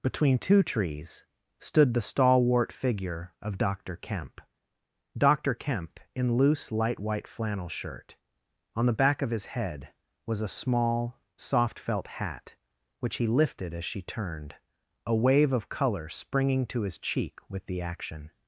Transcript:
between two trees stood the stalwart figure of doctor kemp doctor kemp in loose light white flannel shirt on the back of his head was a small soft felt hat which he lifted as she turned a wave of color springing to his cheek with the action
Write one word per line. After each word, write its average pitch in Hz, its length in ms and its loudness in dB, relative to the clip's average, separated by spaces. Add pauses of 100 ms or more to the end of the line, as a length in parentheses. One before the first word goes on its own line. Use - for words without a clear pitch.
between 131 380 2
two 202 240 6
trees 80 600 -4 (340)
stood 143 340 4
the 117 80 2
stalwart 123 720 4
figure 90 680 -4
of 98 200 -6
doctor 98 360 -2
kemp - 460 -8 (760)
doctor 139 380 4
kemp 98 460 -4 (160)
in 123 220 2
loose 143 340 2
light 113 300 0
white 107 260 -2
flannel 101 400 -4
shirt - 480 -10 (600)
on 120 80 2
the 123 80 4
back 139 280 2
of 120 100 -2
his 110 160 -4
head 82 420 -6 (360)
was 107 160 -2
a 107 60 -2
small 120 720 -2 (160)
soft - 440 0
felt 107 280 -2
hat - 480 -8 (460)
which 120 160 -4
he 117 100 0
lifted 113 460 0
as 85 100 -6
she - 180 -6
turned 80 540 -8 (500)
a 117 100 0
wave 135 360 4
of 120 180 -2
color 98 380 -2
springing 135 600 0
to 117 160 -2
his 98 140 -4
cheek - 400 -4 (120)
with 98 160 -6
the 90 160 -4
action 80 500 -8 (180)